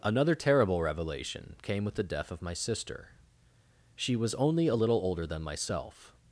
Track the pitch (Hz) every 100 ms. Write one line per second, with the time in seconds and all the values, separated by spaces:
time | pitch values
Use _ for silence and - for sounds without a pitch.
0 | 107 113 151 156 143 143 101 87 80 78
1 | 80 69 - - - 85 - 101 101 104
2 | 95 73 - 87 87 85 - 110 - -
3 | - - - _ _ _ _ _ _ -
4 | - 117 113 - 143 165 165 120 113 113
5 | 92 85 80 78 78 78 - 90 110 -
6 | - - _